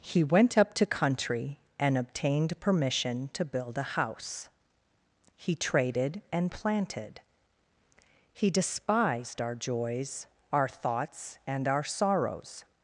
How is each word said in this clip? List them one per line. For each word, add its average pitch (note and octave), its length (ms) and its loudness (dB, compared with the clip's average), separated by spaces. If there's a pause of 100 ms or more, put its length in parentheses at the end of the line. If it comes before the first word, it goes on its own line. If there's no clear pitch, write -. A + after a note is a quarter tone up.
He - 220 2
went F#3 340 6
up G#3 160 6
to - 140 4
country C3 720 0 (200)
and C#3 160 4
obtained D3 640 0
permission C3+ 760 0
to F3+ 120 -2
build B2+ 320 -4
a - 180 -6
house. - 540 -6 (880)
He - 180 -2
traded C3 760 0
and F3 200 0
planted. G3 720 -4 (1120)
He G3+ 160 0
despised E3+ 920 -2
our A#2+ 140 -2
joys, A#2+ 720 -4 (280)
our C3+ 160 2
thoughts, - 760 -6
and C3+ 220 -2
our C#3+ 160 0
sorrows. C#3+ 800 -2 (200)